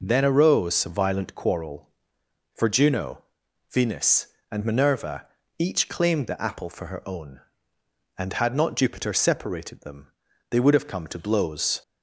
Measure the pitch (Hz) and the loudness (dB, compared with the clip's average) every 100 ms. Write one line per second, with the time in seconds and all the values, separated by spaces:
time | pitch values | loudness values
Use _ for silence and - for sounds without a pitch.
0 | 95 123 139 135 156 131 87 - 87 90 | 2 2 4 6 6 6 2 -2 -2 0
1 | 98 98 95 - 110 87 80 73 _ _ | 0 0 -4 -2 0 0 -4 -10 _ _
2 | _ _ _ _ _ - 113 110 147 123 | _ _ _ _ _ 0 0 4 2 2
3 | 69 65 _ _ _ _ _ 127 123 80 | -4 -10 _ _ _ _ _ 0 0 0
4 | - - - _ _ 107 107 113 143 135 | 0 0 -2 _ _ -4 -2 2 2 0
5 | 80 69 - _ _ _ 175 190 - - | -4 -8 -12 _ _ _ -2 -2 -4 0
6 | 175 160 117 - 110 - 85 - 85 92 | 0 0 -2 -4 -4 -4 -10 -10 -10 -8
7 | - 90 73 67 _ _ _ _ _ _ | -8 -8 -10 -16 _ _ _ _ _ _
8 | _ - 95 - 120 131 165 - 127 - | _ -6 -6 0 0 2 0 2 0 0
9 | 110 98 - 160 110 85 - - 73 71 | -4 0 0 0 -4 -6 -8 -14 -14 -16
10 | 71 _ _ _ _ 120 131 143 - 95 | -20 _ _ _ _ 4 4 4 0 -8
11 | 80 - 101 107 85 76 - - _ _ | -8 -8 0 0 0 -2 -4 -6 _ _